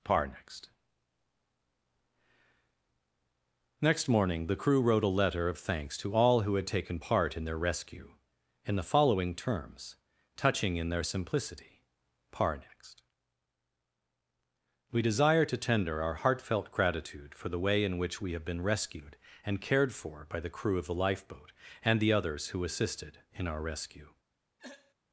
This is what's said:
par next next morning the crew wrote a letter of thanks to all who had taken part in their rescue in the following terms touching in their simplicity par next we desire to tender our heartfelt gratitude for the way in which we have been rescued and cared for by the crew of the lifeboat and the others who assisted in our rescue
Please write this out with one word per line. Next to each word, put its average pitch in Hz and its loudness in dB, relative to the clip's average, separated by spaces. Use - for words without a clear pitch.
par 80 2
next - -16
next 156 2
morning 90 4
the 95 2
crew 135 4
wrote 113 4
a 107 2
letter 92 2
of 87 -2
thanks 76 -4
to 101 -6
all 120 6
who 101 0
had 95 -2
taken 90 -4
part 87 0
in 80 -4
their 80 -4
rescue - -4
in 101 -2
the 90 -2
following 95 2
terms - -6
touching 104 0
in 85 -2
their 85 -2
simplicity - -6
par 82 -2
next - -20
we 117 2
desire 147 4
to 127 -2
tender 85 0
our 80 0
heartfelt 120 0
gratitude 80 -2
for - -8
the 87 -2
way 101 2
in 92 -2
which 87 -4
we 92 -4
have 80 -6
been 87 -4
rescued 87 -4
and 101 -2
cared 135 0
for 76 -12
by 85 -4
the 82 -6
crew 95 -2
of 82 -4
the 90 -4
lifeboat 95 -2
and 113 4
the 107 4
others 85 0
who 90 -4
assisted - -6
in 90 -6
our 78 -4
rescue 76 -10